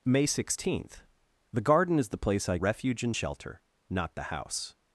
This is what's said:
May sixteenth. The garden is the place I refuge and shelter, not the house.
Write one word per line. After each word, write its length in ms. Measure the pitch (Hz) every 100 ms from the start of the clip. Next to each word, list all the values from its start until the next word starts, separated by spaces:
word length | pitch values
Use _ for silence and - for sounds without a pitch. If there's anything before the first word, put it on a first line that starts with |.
May 200 | 131 135
sixteenth. 760 | 143 - - - 190 123 - - - _ _ _ _
The 80 | 113
garden 380 | 107 151 180 160
is 100 | 120
the 80 | -
place 320 | - 101 -
I 80 | 90
refuge 480 | 95 110 131 117
and 120 | 120
shelter, 460 | 110 78 71 - - _ _ _
not 240 | 92 85
the 160 | - 69
house. 420 | 73 - - - _ _